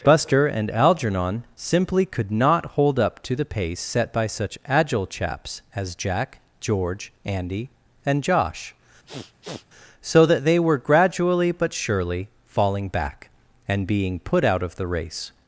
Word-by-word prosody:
Buster 145 Hz, -1 st, +6 dB
and 110 Hz, -6 st, -3 dB
Algernon 110 Hz, -, +2 dB
simply 185 Hz, +7 st, +1 dB
could 115 Hz, -, -5 dB
not 140 Hz, +10 st, +3 dB
hold 145 Hz, -2 st, +3 dB
up 120 Hz, -, 0 dB
to 125 Hz, -, -3 dB
the 150 Hz, -, -1 dB
pace 90 Hz, -, -5 dB
set 120 Hz, -2 st, -2 dB
by 115 Hz, -1 st, 0 dB
such 100 Hz, -1 st, -6 dB
agile 145 Hz, -, +2 dB
chaps -, -, -7 dB, 0.2 s
as 95 Hz, -3 st, -5 dB
Jack, -, -, -4 dB, 0.2 s
George, 95 Hz, 0 st, -3 dB
Andy 100 Hz, +5 st, -5 dB, 0.4 s
and 140 Hz, 0 st, +1 dB
Josh, -, -, 0 dB, 1.3 s
so 160 Hz, 0 st, +6 dB
that 165 Hz, -4 st, +3 dB
they 165 Hz, +2 st, +5 dB
were 165 Hz, -3 st, +3 dB
gradually 175 Hz, +5 st, +4 dB
but 170 Hz, -1 st, -2 dB
surely 95 Hz, -2 st, -2 dB, 0.2 s
falling 100 Hz, -2 st, 0 dB
back, 95 Hz, -, -6 dB, 0.4 s
and 100 Hz, -1 st, -1 dB
being 95 Hz, -4 st, -1 dB
put 180 Hz, -, +1 dB
out 90 Hz, -, +3 dB
of 90 Hz, -1 st, -6 dB
the 95 Hz, -1 st, -5 dB
race. 85 Hz, -2 st, -6 dB
115 Hz, 145 wpm, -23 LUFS, 95-155 Hz, 1.3 s, Buster